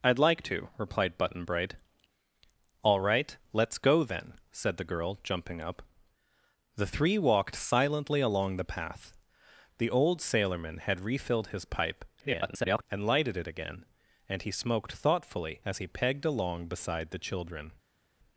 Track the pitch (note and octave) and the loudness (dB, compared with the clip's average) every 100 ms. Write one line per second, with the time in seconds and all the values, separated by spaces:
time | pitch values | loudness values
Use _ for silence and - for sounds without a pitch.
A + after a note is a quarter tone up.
0 | B2+ A#2+ D3+ E3 - E2+ - - G#2 - | 4 6 6 4 -2 -6 -6 -8 -4 2
1 | F#2 - F2+ F2+ E2+ F2 F2 - _ _ | 0 2 0 0 -2 -2 -2 -6 _ _
2 | _ _ _ _ _ _ _ _ G#2+ G2 | _ _ _ _ _ _ _ _ 4 4
3 | G2 A#2 D3+ - _ A2 A2+ - C3+ D#3+ | 4 2 0 -10 _ 0 0 4 4 6
4 | B2+ F2+ - - _ - A2 F2 E2 E2+ | 4 -4 -8 -20 _ -2 -2 -2 -4 -2
5 | F2 G2 - F#2 - E2+ E2 - - _ | -4 -6 -4 -4 -4 -6 -6 -8 -16 _
6 | _ _ _ _ _ _ _ - G2 - | _ _ _ _ _ _ _ -4 -4 2
7 | D#3+ G#3+ D3+ G#2 - - - B2 C#3+ D3+ | 2 4 6 4 2 -6 2 4 4 0
8 | C#3+ D3 B2+ G2 G2 F#2 F2 - E2 - | 0 2 2 2 0 -2 -4 -4 -6 -8
9 | - - _ _ _ - _ _ A#2 B2+ | -16 -20 _ _ _ -20 _ _ 2 4
10 | D#3 F3 - A2+ G2+ F2 D#2+ D#2+ - F#2 | 4 2 2 2 2 0 -4 -6 -2 -2
11 | G2 C3+ - A#2 G#2 G2 - - E2 - | -2 -4 0 -2 0 -8 -6 -2 -2 -4
12 | - _ - E2 - - - G2 - G2+ | -16 _ -4 -2 -4 -2 0 0 -2 -2
13 | G#2 C#3 C#3 F#2 E2 D#2+ D#2 F2 - _ | 0 2 0 -4 -6 -8 -10 -10 -16 _
14 | _ _ _ G2 G#2+ - A#2+ A2+ - - | _ _ _ -6 -4 -4 -2 -2 -2 0
15 | D3 E3+ - F#2+ D#2+ D2+ G2+ F#2+ F#2 - | 2 2 -2 -6 -6 -6 -8 -6 -8 -2
16 | B2+ C#3 D#3+ C3 F2+ E2+ E2+ F2 - E2 | -2 0 -2 0 -2 -4 -6 -6 -4 -4
17 | E2 F2 - F#2+ E2+ E2 D#2 - _ _ | -4 -8 -6 -6 -6 -10 -12 -18 _ _
18 | _ _ _ | _ _ _